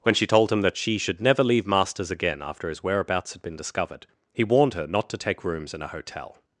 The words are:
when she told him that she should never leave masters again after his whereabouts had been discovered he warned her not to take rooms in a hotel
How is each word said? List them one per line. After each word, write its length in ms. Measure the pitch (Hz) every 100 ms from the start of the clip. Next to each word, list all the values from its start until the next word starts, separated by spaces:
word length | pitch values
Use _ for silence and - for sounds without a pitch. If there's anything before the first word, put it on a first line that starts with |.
when 120 | 117
she 100 | 104
told 260 | 107 110 110
him 100 | 107
that 160 | 98 -
she 200 | - 107
should 240 | - 87
never 220 | 123 135
leave 240 | 123 120 95
masters 440 | 98 95 - 90
again 300 | 87 87 73
after 280 | 71 73 85
his 140 | 78
whereabouts 500 | 92 98 90 92 -
had 80 | -
been 140 | 85
discovered 520 | 80 76 - 87 - - _ _
he 100 | -
warned 300 | 107 123 143
her 140 | 87 76
not 220 | 101 -
to 80 | 107
take 260 | 110 92
rooms 300 | 92 82 73
in 80 | 80
a 60 | 76
hotel 540 | 78 - 76 65 - _ _